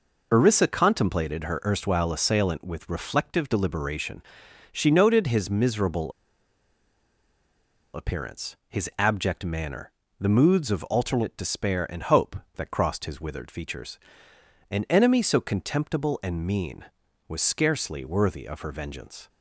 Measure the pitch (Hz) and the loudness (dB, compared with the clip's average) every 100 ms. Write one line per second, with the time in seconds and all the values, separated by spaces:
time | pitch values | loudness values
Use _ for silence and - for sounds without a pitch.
0 | _ _ _ 113 175 220 175 - 190 220 | _ _ _ 6 6 6 2 4 2 4
1 | 98 87 78 78 80 82 104 101 - 87 | 0 0 -2 -4 -4 -2 0 0 0 0
2 | 85 80 - 107 95 82 90 82 - 85 | 0 -2 0 2 2 -2 -6 -8 -6 -8
3 | - 135 - 175 143 107 92 78 71 76 | -2 -4 -2 -4 0 0 0 -2 -4 -6
4 | - 50 - - - - - - 151 160 | -8 -12 -18 -20 -20 -20 -16 0 4 6
5 | 214 226 165 117 90 101 123 107 95 85 | 6 4 2 0 0 0 0 2 0 0
6 | 78 - _ _ _ _ _ _ _ _ | -6 -10 _ _ _ _ _ _ _ _
7 | _ _ _ _ _ _ _ _ _ - | _ _ _ _ _ _ _ _ _ -8
8 | - 82 64 - - - _ 104 80 - | -4 -4 -6 -10 -14 -14 _ -6 -6 0
9 | 104 104 95 90 90 80 78 64 - _ | 0 2 -2 -2 -4 -4 -6 -8 -14 _
10 | _ _ 98 107 160 190 131 95 - 117 | _ _ 4 6 6 4 2 -4 0 -2
11 | - 123 110 - 92 - 104 92 85 82 | 0 0 -2 -4 -8 -4 -2 -2 -4 -6
12 | - 147 - - _ - 80 - 82 - | 2 2 2 -10 _ -10 -6 0 -2 -2
13 | - 69 78 67 - - 80 71 - - | -10 -8 -8 -10 -12 -12 -10 -10 -12 -18
14 | _ - - _ _ _ _ 101 - 175 | _ -20 -20 _ _ _ _ -6 2 4
15 | 247 254 214 139 - 98 - 147 156 156 | 4 4 2 0 0 -4 -2 -4 -2 -2
16 | 147 143 95 85 85 101 80 50 - _ | -2 -2 -4 -4 -2 -2 -2 -8 -18 _
17 | _ _ _ 80 - - 156 147 - 73 | _ _ _ -4 -4 0 0 0 -6 -8
18 | 65 90 101 73 55 73 80 69 73 67 | -2 2 2 0 -10 -8 -8 -8 -8 -10
19 | 52 - - _ | -14 -18 -20 _